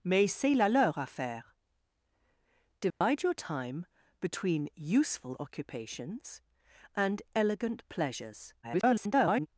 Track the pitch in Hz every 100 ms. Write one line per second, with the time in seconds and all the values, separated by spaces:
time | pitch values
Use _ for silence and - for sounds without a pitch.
0 | 180 185 202 - 269 269 202 254 202 147
1 | 131 - 123 117 - _ _ _ _ _
2 | _ _ _ _ _ _ _ _ 190 -
3 | 202 294 359 349 - 147 123 139 175 _
4 | _ _ 175 - 190 160 147 - 151 233
5 | 302 - 254 127 143 - 139 123 113 -
6 | 127 226 - - _ _ _ - - -
7 | 196 202 - 226 214 208 - - _ -
8 | 147 120 113 107 - _ 117 156 247 226
9 | 208 277 170 214 156